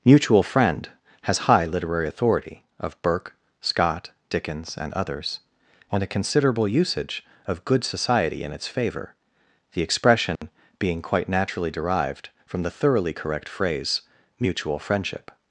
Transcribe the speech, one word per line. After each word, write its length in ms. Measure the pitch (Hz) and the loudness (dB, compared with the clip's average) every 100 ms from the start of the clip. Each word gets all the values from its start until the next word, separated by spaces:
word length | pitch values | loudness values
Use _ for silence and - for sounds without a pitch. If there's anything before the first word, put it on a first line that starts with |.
"Mutual 380 | 123 143 - 107 | 10 8 8 4
friend" 480 | 90 131 107 76 - _ _ _ | 4 2 2 0 -10 _ _ _
has 260 | - 98 - | -4 -2 4
high 160 | 110 | 4
literary 420 | 85 87 85 85 82 | 4 -2 -2 -2 -2
authority 560 | - 117 87 80 78 _ _ | 0 0 0 -2 -18 _ _
(of 200 | 87 - | -8 -2
Burke, 320 | 85 87 - _ _ _ | -2 -2 -6 _ _ _
Scott, 480 | - - 87 82 - _ _ | -4 2 2 0 -10 _ _
Dickens, 440 | 85 - 78 80 | -4 -4 -8 -10
and 160 | - 78 | -10 -6
others), 480 | 95 95 71 - - _ _ _ _ _ | -6 -6 -6 -8 -12 _ _ _ _ _
and 100 | 101 | -4
a 60 | 98 | -2
considerable 600 | 101 92 147 139 117 104 | -4 0 2 2 0 0
usage 560 | 123 180 - 69 - _ _ | 0 0 -4 -6 -10 _ _
of 200 | - 87 | -8 -6
good 180 | - 127 | 0 0
society 580 | - 98 - 120 82 - | 0 -6 0 0 0 -4
in 100 | 73 | -8
its 160 | 76 - | -8 -8
favor, 460 | - 113 80 - _ _ _ _ _ _ | -4 -4 -4 -12 _ _ _ _ _ _
the 100 | - | -6
expression 680 | 80 - 123 117 - 82 87 _ _ _ | -4 4 6 6 2 -6 -8 _ _ _
being 240 | 95 82 | -2 -2
quite 260 | - 95 - | -2 -2 0
naturally 400 | 95 95 - 85 | -2 -2 -4 -6
derived 600 | 78 85 92 69 71 - _ _ | -4 -2 0 -2 -6 -16 _ _
from 160 | 92 | -6
the 80 | 85 | -6
thoroughly 420 | - 147 123 85 | -2 0 2 0
correct 340 | 73 78 76 - | -4 -6 -6 -8
phrase 540 | - 95 73 71 - _ _ _ _ | -4 -2 -2 -4 -6 _ _ _ _
mutual 400 | 107 85 78 73 | -2 -2 -4 -6
friendship. 500 | - 101 95 - - _ _ | -2 -2 -2 -10 -14 _ _